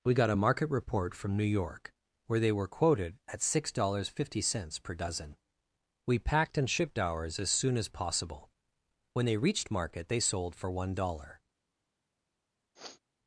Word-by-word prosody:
We 125 0 +4
got 115 -4 +5
a - - +2
market 125 +9 +3
report 110 -8 -1
from 100 -1 -4
New 105 0 +2
York 95 -5 -3 0.3
where 115 -1 +1
they 110 -1 +4
were 100 -2 -2
quoted 120 - +2
at - - -10
six 155 -1 +2
dollars 100 0 0
and - - -17
fifty 140 -7 -3
cents 85 -9 -1
per - - -9
dozen. 85 -3 -6 0.7
We 125 -1 +3
packed 155 +6 +1
and 135 -6 +2
shipped 165 +6 +1
ours 80 -2 -2
as 100 -3 -1
soon 130 -2 +4
as 105 -7 -1
possible. - - -3 0.6
When 120 -1 +1
they 110 -2 +3
reached 190 - +1
market 85 0 -4
they 120 - +1
sold 90 -4 +1
for 95 +3 -6
one 90 +1 -3
dollar. 90 -6 -5
105 Hz, 170 wpm, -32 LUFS, 90-125 Hz, 0.7 s, got